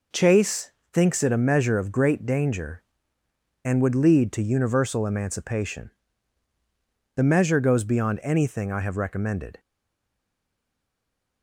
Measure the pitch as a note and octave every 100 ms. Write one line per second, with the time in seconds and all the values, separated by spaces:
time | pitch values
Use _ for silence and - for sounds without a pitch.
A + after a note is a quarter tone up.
0 | _ - F3+ F#3+ G3+ - - _ _ E3
1 | F3+ - C#3 A#2 B2+ D3 A#2+ G#2+ G2 B2
2 | C#3 D3 A2 C3+ D3 G2+ D2+ E2 _ _
3 | _ _ _ _ _ _ B2+ B2+ B2+ B2
4 | D#3 D#3 A2 - G#2+ A#2+ B2 B2+ B2+ A#2
5 | G#2+ G2+ G2+ - - A2 G2+ - - _
6 | _ _ _ _ _ _ _ _ _ _
7 | _ - C3+ E3 F3 D#3 C3 B2 G#2+ A#2+
8 | A2 G#2+ C3+ D#3 C#3+ - G2+ G2 G2+ F#2+
9 | G2 G2 G#2+ G2 B1 - _ _ _ _
10 | _ _ _ _ _ _ _ _ _ _
11 | _ _ _ _